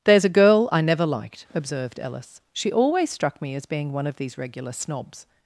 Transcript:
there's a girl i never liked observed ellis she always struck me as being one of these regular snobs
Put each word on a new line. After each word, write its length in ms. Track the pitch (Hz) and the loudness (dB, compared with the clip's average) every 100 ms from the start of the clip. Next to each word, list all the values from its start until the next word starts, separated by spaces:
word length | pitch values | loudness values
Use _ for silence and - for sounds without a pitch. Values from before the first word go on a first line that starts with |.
there's 220 | - 208 | 6 6
a 40 | 196 | 6
girl 380 | 190 202 214 233 | 6 6 6 2
i 100 | 160 | 0
never 240 | 160 165 | 0 0
liked 400 | 165 123 110 - - | 0 -4 -8 -20 -10
observed 460 | 170 139 143 127 - | -10 -8 -8 -8 -10
ellis 420 | 131 123 - - _ | -12 -12 -16 -20 _
she 180 | - 214 | -8 -4
always 400 | 226 262 359 330 | 0 0 0 -4
struck 300 | - 143 _ | -2 -4 _
me 120 | 143 | -10
as 120 | 135 - | -10 -6
being 240 | 151 147 | -6 -4
one 160 | 139 143 | -4 -6
of 80 | |
these 220 | 139 131 - | -6 -10 -8
regular 340 | 127 127 127 | -12 -10 -12
snobs 560 | 131 - 139 - - _ _ | -10 -10 -10 -12 -20 _ _